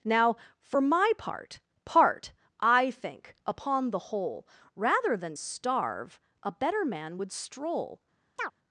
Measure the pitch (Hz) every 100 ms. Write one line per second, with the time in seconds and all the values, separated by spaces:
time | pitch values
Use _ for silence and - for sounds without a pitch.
0 | 220 226 233 226 - _ _ 277 277 339
1 | 415 440 - - - - _ _ - 330
2 | 240 101 - _ _ _ 220 247 262 -
3 | 160 135 - - - 202 277 269 254 -
4 | - 208 170 110 - - - - 226 427
5 | 453 208 165 151 - - 247 254 123 92
6 | 120 - _ _ 202 175 285 427 320 160
7 | 160 180 196 - - - 311 294 120 -
8 | _ _ _ - 415 _ _